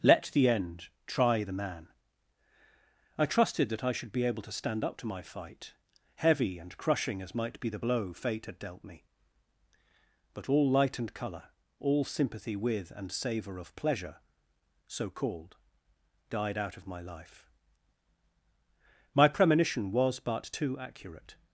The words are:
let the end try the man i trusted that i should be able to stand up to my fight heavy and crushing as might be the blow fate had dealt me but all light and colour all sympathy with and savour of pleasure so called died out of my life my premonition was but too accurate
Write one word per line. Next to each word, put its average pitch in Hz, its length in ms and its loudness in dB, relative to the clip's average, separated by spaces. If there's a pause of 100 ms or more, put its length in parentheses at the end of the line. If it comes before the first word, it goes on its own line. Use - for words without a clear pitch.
let - 300 6
the 131 160 6
end 90 380 -2 (180)
try 120 380 2
the 95 100 -4
man 95 340 -6 (1300)
i 156 80 4
trusted 160 440 2
that 110 140 -4
i 127 80 0
should 113 220 -8
be 123 100 2
able 110 200 0
to 104 80 -12
stand 110 300 -4
up - 160 -2
to - 80 -12
my 95 160 -4
fight - 520 -12 (420)
heavy 139 420 2
and 87 200 -14
crushing 127 440 -2
as 92 120 -10
might 117 260 -4
be 117 80 -4
the 98 120 -4
blow 117 360 -2
fate 110 320 -4
had - 140 -12
dealt 90 240 -12
me 90 220 -18 (1300)
but 104 120 -8
all 143 220 4
light 135 300 2
and 113 140 -4
colour 90 320 -8 (340)
all 143 240 2
sympathy 117 520 -2
with 104 400 -2
and 98 160 -8
savour 101 460 -4
of 87 160 -12
pleasure 95 440 -4 (680)
so 104 240 -6
called 87 460 -6 (720)
died 104 300 -2
out 101 180 -6
of 90 80 -18
my 90 160 -8
life 85 480 -14 (1700)
my 147 120 10
premonition 156 640 4
was 127 280 2
but - 320 -4
too 139 260 -2
accurate - 600 -14 (180)